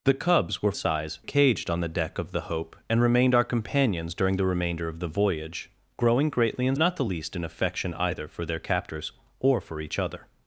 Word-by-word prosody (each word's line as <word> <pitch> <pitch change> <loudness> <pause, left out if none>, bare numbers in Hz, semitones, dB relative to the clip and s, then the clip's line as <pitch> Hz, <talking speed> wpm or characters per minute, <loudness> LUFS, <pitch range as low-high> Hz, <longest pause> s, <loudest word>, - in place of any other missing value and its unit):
The 135 -1 +5
cubs 165 - +2
were 105 - +4
size 80 0 -2
caged 140 -9 +3
on 85 0 0
the 85 -1 -4
deck 85 -3 -2
of - - -4
the - - -4
Hope 80 0 -4
and 115 +1 +3
remained 125 +1 +5
our 120 -1 +6
companions 110 - 0
during 95 0 +1
the 95 -1 +1
remainder 85 -2 -1
of 80 +1 -9
the 90 - -2
voyage, 85 -2 -2 0.3
growing 120 +6 +3
greatly 125 0 +1
in 135 +1 +2
not 175 +3 +3
the 135 - 0
least 90 -7 -4
in 85 - -3
affection 85 - -2
either - - -2
for 85 - -6
their 80 0 -3
captors 90 -4 -3 0.3
or 135 -1 +4
for 75 -1 -8
each 75 - -5
other. - - -3
95 Hz, 210 wpm, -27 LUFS, 80-125 Hz, 0.3 s, our